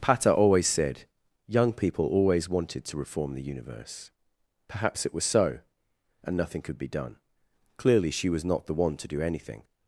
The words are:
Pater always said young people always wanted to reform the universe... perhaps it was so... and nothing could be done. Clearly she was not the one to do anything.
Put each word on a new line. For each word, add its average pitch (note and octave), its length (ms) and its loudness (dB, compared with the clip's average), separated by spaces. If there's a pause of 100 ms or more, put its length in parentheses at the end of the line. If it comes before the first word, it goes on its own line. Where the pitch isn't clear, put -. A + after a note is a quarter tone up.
Pater A#2+ 300 4
always F#2+ 360 6
said C#2+ 380 -2 (400)
young A#2 280 0
people E2+ 340 0
always F#2 400 2
wanted F2 380 -4
to - 120 -10
reform C#2+ 360 -6
the C2+ 80 -8
universe... B1 720 -12 (560)
perhaps - 380 -2
it - 80 -2
was E2 120 -4
so... F2 340 2 (640)
and F2+ 140 -4
nothing E2+ 240 -2
could C#2 160 -8
be C2+ 100 -8
done. B1+ 300 -8 (600)
Clearly G#2+ 340 4
she - 180 -2
was E2 160 0
not F2+ 220 -2
the D#2 80 -4
one D#2+ 220 0
to - 120 -14
do D2 100 -6
anything. D2+ 440 -6 (240)